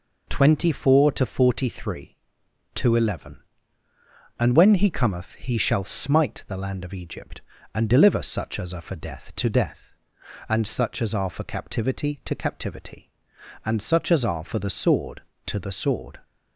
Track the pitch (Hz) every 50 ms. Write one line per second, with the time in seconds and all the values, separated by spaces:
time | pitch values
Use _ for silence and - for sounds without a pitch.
0 | _ _ _ _ _ _ - - 139 147 156 - - 170 147 - - 139 131 139
1 | 143 151 - - 131 - - - 127 127 120 - 135 117 - - - 110 90 73
2 | 71 - _ _ _ _ _ _ _ _ _ _ _ _ _ - - 123 117 117
3 | 117 107 95 - - 71 - - _ _ _ _ _ _ _ _ _ _ _ _
4 | _ _ _ - _ _ _ - 120 123 123 147 180 214 214 180 214 190 - -
5 | 131 110 92 87 85 - - - - 127 120 110 - - - 98 95 - - -
6 | - - 143 160 151 117 _ - - - 98 95 98 98 98 95 87 87 95 92
7 | 87 82 - - - _ - - - _ - - - - _ 110 113 104 117 131
8 | 180 208 131 92 73 - - - - _ - - 92 85 90 85 - - 95 78
9 | - 80 67 - - - - - - 117 101 127 101 73 - - - - _ _
10 | _ _ _ _ _ - - - - - 110 113 110 - - - 120 - - -
11 | 117 107 113 101 95 92 - - 101 - - 95 - - - 120 110 127 123 -
12 | - 147 147 - _ - 139 - - 151 - _ - 98 80 - _ - - -
13 | _ _ _ _ _ _ _ _ - - - - - 113 113 107 - - 160 165
14 | - - 175 143 123 104 85 80 85 - - 107 92 98 - - - 175 151 92
15 | 71 64 60 - _ _ _ _ _ - - 104 - 95 95 - - 139 123 76
16 | 62 62 - - _ _ _ _ _ _ _